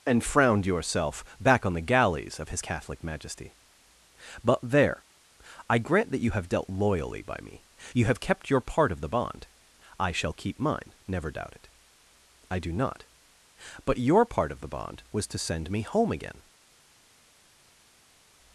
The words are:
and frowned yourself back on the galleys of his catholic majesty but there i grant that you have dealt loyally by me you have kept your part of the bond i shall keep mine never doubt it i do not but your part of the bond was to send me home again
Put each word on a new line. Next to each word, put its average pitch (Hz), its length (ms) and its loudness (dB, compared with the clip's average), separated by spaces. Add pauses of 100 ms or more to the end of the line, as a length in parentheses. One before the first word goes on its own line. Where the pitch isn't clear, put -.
and 120 180 4
frowned 117 420 4
yourself 85 580 0 (160)
back 127 260 4
on 92 80 2
the 85 80 0
galleys 87 580 2
of 78 100 -10
his - 120 -6
catholic - 440 -8
majesty - 540 -10 (840)
but 120 200 2
there 127 420 4 (640)
i 117 100 4
grant 156 320 2
that 131 100 -2
you 113 100 2
have 90 180 -2
dealt 98 220 -2
loyally 85 520 0
by - 200 -10
me - 240 -18 (280)
you 120 120 4
have 117 140 2
kept - 300 -2
your 135 120 4
part 139 300 2
of 73 100 -6
the 78 80 -6
bond - 380 -4 (520)
i 92 120 0
shall 82 220 -4
keep - 260 -8
mine - 360 -4 (120)
never 82 240 -4
doubt - 240 -12
it - 140 -20 (840)
i 92 80 -2
do 82 140 -4
not - 320 -4 (800)
but 135 120 2
your 160 280 6
part 78 260 -2
of 64 80 -12
the 76 80 -10
bond 50 360 -10 (100)
was 104 140 -2
to - 100 -8
send 82 340 -4
me 107 80 -2
home 202 320 0
again 58 300 -8 (2250)